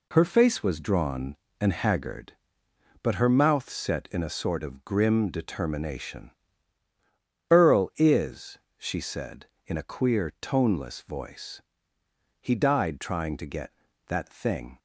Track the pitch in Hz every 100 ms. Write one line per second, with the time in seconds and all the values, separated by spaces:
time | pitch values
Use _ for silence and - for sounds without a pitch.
0 | _ 160 175 233 247 - 101 80 78 95
1 | 76 65 67 71 _ _ 104 87 110 85
2 | 62 52 - _ _ _ _ _ _ _
3 | 117 95 123 127 147 147 - - - 78
4 | - 90 80 - 98 85 76 67 - 101
5 | 110 113 104 82 - - 82 76 78 67
6 | - 62 57 _ _ _ _ _ _ _
7 | _ _ _ _ _ 170 165 113 92 -
8 | 156 123 73 62 - - _ _ - 87
9 | - 82 64 62 - _ - 82 - -
10 | 127 113 82 _ - 135 123 85 62 -
11 | - 71 60 - - - _ _ _ _
12 | _ _ _ _ - 113 139 143 90 71
13 | - 87 80 73 73 76 67 _ _ _
14 | - 90 - - 120 80 62 64